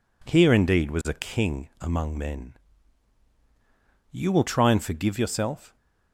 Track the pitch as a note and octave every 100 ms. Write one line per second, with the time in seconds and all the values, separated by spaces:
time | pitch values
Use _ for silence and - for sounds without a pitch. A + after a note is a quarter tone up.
0 | _ _ - D#3+ E3+ A2+ F2 F#2 D2 D#2+
1 | D2+ D2 - - G2+ C#2 C2+ _ E2 E2
2 | D#2 D2+ D2 C#2 B1+ - _ _ _ _
3 | _ _ _ _ _ _ _ _ _ _
4 | _ B2+ E3+ F#3 - - A#2+ G#2+ - D#2+
5 | G#2 G2+ A2 - A2 D3+ - _ _ _
6 | _